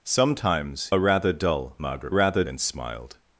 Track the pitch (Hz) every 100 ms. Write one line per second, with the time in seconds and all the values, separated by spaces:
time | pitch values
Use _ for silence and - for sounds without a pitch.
0 | - - 135 143 98 80 71 69 - 95
1 | 98 98 95 80 90 73 65 - 71 67
2 | 67 98 98 92 80 65 - 65 60 57
3 | 60 - _